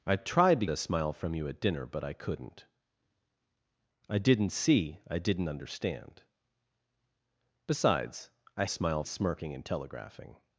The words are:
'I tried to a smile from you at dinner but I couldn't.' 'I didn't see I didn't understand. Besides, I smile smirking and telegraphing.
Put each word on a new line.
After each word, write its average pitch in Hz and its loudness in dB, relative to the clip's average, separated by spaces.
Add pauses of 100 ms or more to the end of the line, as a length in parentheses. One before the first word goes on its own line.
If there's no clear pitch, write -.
'I 98 4
tried 175 4
to 107 0
a 73 0
smile 78 -2
from 82 -4
you 76 -2
at 69 -8
dinner 78 0
but 71 -6
I 71 -6
couldn't.' - -10 (1400)
'I 104 0
didn't 104 6
see 92 2
I 85 -2
didn't 90 0
understand. 71 -6 (1400)
Besides, 76 2 (280)
I 101 2
smile 78 -2
smirking 82 -2
and 67 -10
telegraphing. 62 -8 (220)